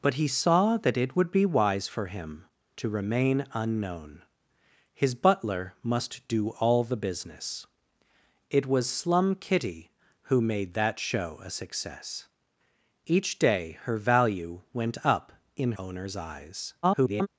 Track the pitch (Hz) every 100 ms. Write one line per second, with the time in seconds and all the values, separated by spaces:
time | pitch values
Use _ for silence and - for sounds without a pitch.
0 | 143 131 147 - 175 170 214 226 131 120
1 | 131 175 175 196 196 143 104 98 - -
2 | 95 95 80 78 - _ _ - 113 104
3 | 101 120 131 135 139 113 113 110 98 85
4 | 76 73 _ _ _ _ _ _ _ _
5 | 139 123 185 190 107 92 92 _ 117 120
6 | - - - 113 107 - 117 120 117 117
7 | 101 90 - - - - - _ _ _
8 | _ _ _ _ _ 139 131 131 123 -
9 | 170 175 190 190 - 185 110 82 - _
10 | _ _ - 127 113 104 95 98 107 -
11 | - 110 85 80 95 - 95 - - 67
12 | - - - _ _ _ _ _ _ _
13 | - 180 - - 139 98 82 82 - 110
14 | 104 123 120 95 85 90 _ 120 117 117
15 | 151 101 - _ _ - 123 104 92 92
16 | 98 95 82 76 73 95 - _ 180 196
17 | 127 104 202